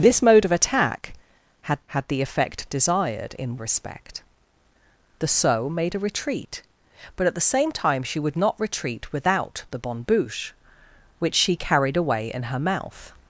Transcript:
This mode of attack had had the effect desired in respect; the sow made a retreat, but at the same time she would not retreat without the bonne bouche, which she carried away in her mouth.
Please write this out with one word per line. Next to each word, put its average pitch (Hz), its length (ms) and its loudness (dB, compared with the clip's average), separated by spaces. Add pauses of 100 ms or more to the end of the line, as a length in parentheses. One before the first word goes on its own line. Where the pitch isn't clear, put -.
This 240 220 6
mode 220 220 10
of 170 60 0
attack - 600 0 (520)
had - 260 -2
had - 180 -4
the 135 120 0
effect - 480 -2
desired 135 720 0
in 127 200 -6
respect; - 680 -8 (960)
the 160 80 0
sow 123 420 2
made 165 240 -2
a 202 60 -4
retreat, - 640 -6 (540)
but 185 100 2
at - 80 2
the 170 40 -4
same 277 320 2
time 139 320 0
she - 160 -4
would 147 160 -2
not 190 220 2
retreat 139 560 -6
without 175 560 -2
the - 80 -8
bonne 117 240 -6
bouche, 135 520 -2 (680)
which 165 160 0
she - 200 2
carried 139 420 2
away 113 360 0
in 123 120 -6
her 127 140 -4
mouth. - 540 -6 (160)